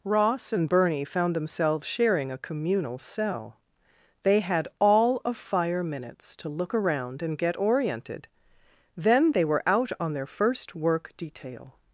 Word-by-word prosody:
Ross 215 +4 +1
and 175 -8 +1
Bernie 170 -5 +3
found 175 +3 -1
themselves 155 -1 -1
sharing 185 - +1
a 130 - -7
communal 155 -1 -3
cell. 215 +10 -5 0.7
They 200 +2 +5
had 175 -6 -1
all 220 +5 +5
of 240 -1 -3
fire 180 -3 -1
minutes 140 -8 -9
to 160 - -8
look 175 +7 -5
around 145 - -1
and 160 -2 -4
get 170 +1 -1
oriented; 230 +7 -1 0.7
then 240 - +5
they 175 - +2
were 150 -1 0
out 225 +7 +2
on 165 -3 -2
their 135 -2 -5
first 225 - -2
work 165 0 -1
detail. 130 -6 -13
175 Hz, 150 wpm, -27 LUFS, 155-210 Hz, 0.7 s, They